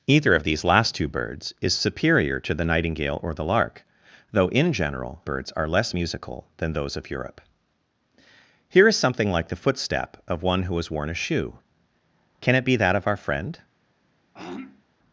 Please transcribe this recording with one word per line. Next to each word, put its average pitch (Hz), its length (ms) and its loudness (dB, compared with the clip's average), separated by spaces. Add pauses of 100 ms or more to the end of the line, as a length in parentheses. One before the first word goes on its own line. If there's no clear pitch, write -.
Either 143 260 6
of 78 100 4
these 78 200 0
last 95 320 4
two 78 120 -2
birds 64 540 -6
is 92 140 0
superior 101 640 0
to - 140 -4
the 82 120 -2
nightingale 80 560 0
or 85 120 -6
the 80 120 -6
lark, 95 400 -2 (460)
though, 95 160 4
in 156 260 2
general, 71 500 -4
birds 67 300 -6
are 78 160 -2
less 92 260 0
musical - 560 -6 (100)
than 80 140 -2
those 71 240 -4
of 76 140 -10
Europe. 64 320 -10 (1300)
"Here 196 200 6
is 214 80 4
something 113 340 0
like 85 200 0
the - 120 -8
footstep - 540 -4 (100)
of 85 160 -4
one 92 220 0
who 87 140 -4
has 85 120 -4
worn 76 200 -4
a 85 40 -6
shoe; 85 440 -4 (840)
can 127 160 2
it 127 80 2
be 127 140 2
that 95 180 4
of 101 100 -2
our 104 120 0
friend?" 82 420 -6 (1500)